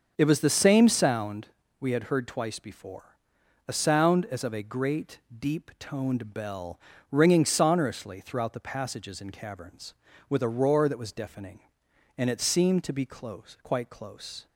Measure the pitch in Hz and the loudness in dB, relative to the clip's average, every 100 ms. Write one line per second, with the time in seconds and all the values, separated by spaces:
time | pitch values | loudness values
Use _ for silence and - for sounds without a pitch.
0 | _ - 151 147 147 - 196 214 233 - | _ 2 4 4 2 4 6 8 6 6
1 | 151 117 104 101 - _ _ _ 135 120 | 2 0 -4 -10 -14 _ _ _ -4 -4
2 | 107 139 120 - 113 - 107 - 95 92 | -2 -4 -4 -8 -8 -10 -16 -16 -16 -16
3 | _ _ _ _ _ _ - - - 151 | _ _ _ _ _ _ -8 -2 2 4
4 | 165 180 - 127 123 110 104 123 135 151 | 6 4 2 -6 -6 -6 -8 -4 -2 -4
5 | - - _ 117 143 156 - _ - 143 | -8 -18 _ -8 -6 -6 -8 _ -10 -6
6 | 131 123 107 107 104 98 87 90 - - | -2 -2 -4 -10 -8 -8 -10 -14 -20 -20
7 | _ 139 170 175 147 - 160 175 131 - | _ 4 6 8 4 4 4 4 0 -6
8 | 101 92 - 131 113 113 - 135 127 113 | -14 -16 -8 -6 -6 -8 -10 -8 -8 -10
9 | 101 95 98 - 107 95 85 - - _ | -12 -14 -14 -12 -12 -12 -16 -18 -20 _
10 | _ - _ 139 120 117 135 151 147 120 | _ -20 _ -2 0 0 2 4 2 -2
11 | 110 - 104 - 95 95 _ _ _ _ | -10 -10 -12 -12 -16 -18 _ _ _ _
12 | _ - 123 120 - 175 180 185 - 139 | _ -4 -4 -2 0 2 2 2 -2 -6
13 | 131 - 120 98 - - - 131 120 - | -6 -10 -12 -14 -16 -20 -4 -4 -4 -14
14 | 104 - - - _ | -16 -16 -16 -16 _